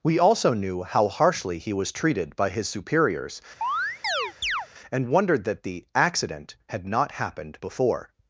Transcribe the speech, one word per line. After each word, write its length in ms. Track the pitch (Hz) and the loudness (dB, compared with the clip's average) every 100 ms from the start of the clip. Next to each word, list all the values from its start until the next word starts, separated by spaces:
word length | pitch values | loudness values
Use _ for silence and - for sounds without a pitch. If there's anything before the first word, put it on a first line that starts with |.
We 140 | 160 160 | 2 4
also 360 | 180 226 170 | 4 6 2
knew 280 | 110 95 92 | 2 -2 -4
how 280 | 90 - 104 | 0 4 2
harshly 500 | - 160 175 95 85 | 4 2 2 -4 -4
he 140 | - | -2
was 180 | 98 95 | -2 -2
treated 440 | - 160 110 78 | 0 0 0 -4
by 140 | - 98 | -2 -2
his 180 | 104 101 | 0 -4
superiors, 720 | 107 - 160 143 76 67 - - - 932 1077 - 1077 - 622 415 - 1077 1077 762 - - | -6 -2 2 2 0 -6 -12 -18 -8 -4 -2 -4 -6 -4 -4 -4 -4 -4 -4 -8 -16 -6
and 180 | 131 123 | -4 2
wondered 360 | 165 196 139 | 2 4 0
that 180 | 101 95 | 0 -6
the 240 | 98 90 _ | -8 -10 _
"accident" 640 | 131 165 175 - 76 76 - _ | 2 2 2 -4 -8 -14 -20 _
had 180 | 110 | -10
not 280 | 95 113 143 | -2 -2 -2
happened 460 | - 107 - 78 - | -4 -8 -6 -14 -10
before. 480 | 92 - 127 85 - _ | -10 0 0 0 -6 _